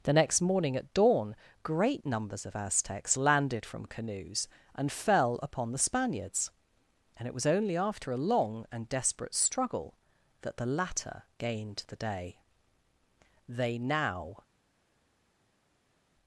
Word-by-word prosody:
The 145 - +3
next 160 +2 +6
morning 175 -7 +2
at 130 +2 -6
dawn, 195 - +5 0.3
great 195 - 0
numbers 105 -6 -4
of 95 - -13
Aztecs 100 -1 +2
landed 135 -4 +3
from - - -11
canoes, 105 -5 -5 0.3
and 140 +2 -3
fell 120 -1 +3
upon 125 -4 -5
the - - -5
Spaniards; 255 - +1 0.7
and 115 - -8
it 125 - -9
was 125 - -2
only 180 +4 +3
after 195 -7 -2
a 125 +2 -2
long 135 - +1
and 115 -1 -9
desperate 130 -2 -1
struggle 255 -1 +2 0.5
that - - -8
the 120 - -4
latter 150 +9 -3
gained 110 -3 -5
the - - -12
day. 95 -5 -7 1.1
They 120 -1 -2
now 125 - -2
130 Hz, 130 wpm, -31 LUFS, 110-160 Hz, 1.1 s, next